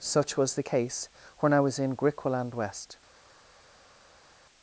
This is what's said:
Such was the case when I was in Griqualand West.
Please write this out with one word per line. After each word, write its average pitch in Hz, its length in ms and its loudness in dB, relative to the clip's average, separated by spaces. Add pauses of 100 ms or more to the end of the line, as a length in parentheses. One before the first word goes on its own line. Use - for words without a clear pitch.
Such - 320 0
was 135 200 2
the 143 80 -2
case - 480 -4 (300)
when 147 120 4
I 143 80 6
was 139 180 2
in 135 160 0
Griqualand 127 600 0
West. 107 420 -8 (1700)